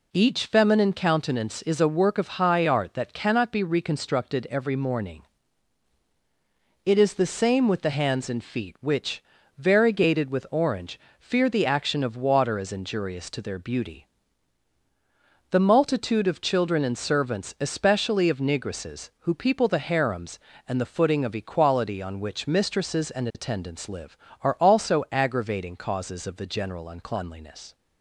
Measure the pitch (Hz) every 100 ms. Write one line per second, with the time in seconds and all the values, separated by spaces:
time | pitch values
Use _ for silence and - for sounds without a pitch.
0 | _ 175 233 - - 220 214 214 202 180
1 | 180 160 151 127 110 - - 156 160 156
2 | 196 202 180 - 180 175 160 123 90 -
3 | 120 - 214 233 233 214 180 170 170 147
4 | - 135 - 135 - 135 135 135 135 120
5 | 95 78 _ _ _ _ _ _ _ _
6 | _ _ _ _ _ _ _ _ - 202
7 | 208 - 185 - 233 262 240 180 156 139
8 | 143 131 127 120 - 123 95 - 135 139
9 | - - _ _ _ - 156 208 233 208
10 | 165 156 139 131 - 156 165 98 87 -
11 | _ _ _ 247 262 226 131 143 - 147
12 | 127 120 135 135 120 104 98 98 95 113
13 | 98 90 - - 107 92 92 123 90 76
14 | _ _ _ _ _ _ _ _ _ _
15 | _ _ _ _ _ 185 190 233 285 262
16 | - 220 185 160 - 185 170 165 135 120
17 | - 147 127 107 - - 139 - 196 208
18 | - 202 175 135 139 143 113 - 82 73
19 | - _ - 165 254 262 226 165 - 170
20 | 131 87 87 - _ - - 127 120 -
21 | 160 151 123 107 - - 151 131 107 98
22 | 95 98 104 - - 175 202 202 180 160
23 | 156 131 120 - - 104 87 85 - 92
24 | 76 _ - - 139 - 180 214 - 160
25 | - 131 135 123 110 101 87 90 - 95
26 | 92 90 95 90 98 - 95 87 82 85
27 | - 110 87 80 76 - - _ _ _